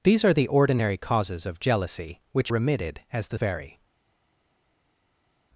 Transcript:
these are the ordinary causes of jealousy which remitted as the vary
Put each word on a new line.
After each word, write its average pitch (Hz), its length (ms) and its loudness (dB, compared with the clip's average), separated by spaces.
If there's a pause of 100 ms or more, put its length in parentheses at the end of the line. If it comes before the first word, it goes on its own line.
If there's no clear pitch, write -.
these 220 220 4
are 185 80 6
the 143 140 2
ordinary 123 500 2
causes 101 480 -2
of 87 140 -8
jealousy 90 600 -2 (100)
which 131 200 -2
remitted 117 540 -2 (100)
as 113 160 -6
the 113 100 -8
vary 87 460 -4 (1800)